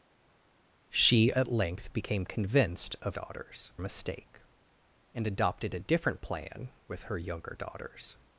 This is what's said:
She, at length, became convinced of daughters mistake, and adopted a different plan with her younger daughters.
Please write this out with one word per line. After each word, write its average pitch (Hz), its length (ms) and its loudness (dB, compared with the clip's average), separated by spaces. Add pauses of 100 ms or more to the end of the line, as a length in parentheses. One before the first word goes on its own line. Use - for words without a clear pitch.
(920)
She, 117 420 6
at 131 120 2
length, 95 480 -2
became 101 320 -2
convinced 101 760 2
of - 180 -4
daughters - 640 -10
mistake, - 640 -2 (720)
and 110 140 -2
adopted 98 480 0
a 90 40 -2
different 123 440 2
plan 101 500 -6 (160)
with - 180 -8
her 101 140 -2
younger 85 400 -6
daughters. - 580 -8 (220)